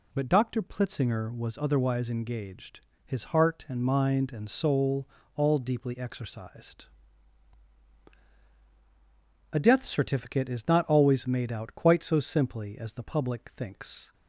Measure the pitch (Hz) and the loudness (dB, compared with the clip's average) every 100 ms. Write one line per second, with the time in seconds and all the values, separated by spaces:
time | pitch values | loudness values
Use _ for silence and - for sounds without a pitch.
0 | _ 135 127 185 226 226 - - 196 - | _ -6 2 2 4 -4 -6 -2 -2 2
1 | 123 117 110 120 117 113 147 139 127 123 | 0 0 -4 -4 -6 -2 0 2 2 -2
2 | 120 117 113 117 98 92 - - _ _ | -2 -4 -4 -6 -8 -12 -18 -20 _ _
3 | _ 127 - 160 165 - - 123 123 139 | _ -8 -2 2 2 0 -8 -2 0 2
4 | 135 135 135 113 107 - 156 139 135 139 | 2 0 -2 -6 -10 -2 0 2 0 -2
5 | 135 - _ - 147 151 123 123 123 123 | -6 -20 _ -2 2 2 0 -4 -6 -8
6 | 123 - 113 - 92 113 - - - - | -10 -8 -12 -12 -16 -16 -20 -20 -20 -20
7 | _ _ _ _ _ - _ _ _ _ | _ _ _ _ _ -20 _ _ _ _
8 | - _ _ _ _ _ _ _ _ _ | -20 _ _ _ _ _ _ _ _ _
9 | _ _ _ _ _ 151 175 254 - - | _ _ _ _ _ 4 6 4 2 -2
10 | 135 135 - 135 131 120 - 170 - 151 | 0 -2 -2 -2 -2 -4 4 4 6 6
11 | 143 135 127 127 120 110 113 - 165 170 | 6 4 2 -2 -2 -6 -8 2 4 4
12 | - 156 - 156 127 113 104 104 110 - | 2 0 2 0 0 -2 -10 -8 -10 -10
13 | - 156 123 120 - - 104 95 - - | -4 -4 -2 -6 -10 -10 -10 -10 -12 -12
14 | - _ | -14 _